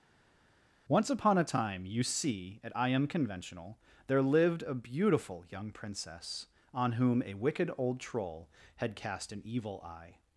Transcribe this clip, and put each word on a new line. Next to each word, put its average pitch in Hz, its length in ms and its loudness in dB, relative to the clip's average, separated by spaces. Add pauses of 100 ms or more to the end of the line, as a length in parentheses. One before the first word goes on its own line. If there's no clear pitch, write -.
(880)
"Once 202 200 6
upon 208 280 6
a 170 60 4
time 101 420 -2
you 110 160 0
see 101 600 -2
at 113 100 -8
I 123 160 2
am 135 180 4
conventional 98 680 -4 (300)
there 135 140 4
lived 165 420 4
a 143 100 -4
beautiful 123 760 0
young 101 200 -8
princess, - 800 -10 (260)
on 123 200 2
whom 120 300 4
a 98 100 -6
wicked 139 440 0
old 127 220 0
troll 85 480 -6 (300)
had 113 180 -4
cast 101 380 -8
an 101 100 -10
evil 107 400 -6
eye. 85 360 -14 (160)